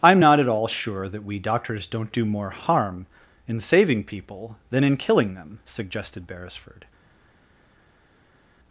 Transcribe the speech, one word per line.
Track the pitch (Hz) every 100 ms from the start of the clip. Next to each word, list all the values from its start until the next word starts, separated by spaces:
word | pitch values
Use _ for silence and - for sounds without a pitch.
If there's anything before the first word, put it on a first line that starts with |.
I'm | 165 190
not | 156 147
at | 127
all | 110 110
sure | - 117 98 95
that | 104
we | 101 101
doctors | 107 117 - 107
don't | - 113 110
do | 120
more | 107 104 98
harm | - - 165 104 90 92 _ _ _ -
In | 117
saving | - 170 202 113
people | - 101 - 98 110 107 _
than | 127
in" | 143
''Killing | 139 - 220 107
them," | 92 78 113
suggested | - - 95 107 95 101
Beresford. | 87 90 90 - - - - _ _ _ _ _ _ _ _ _ _ _ _ _ _ _ _ _ _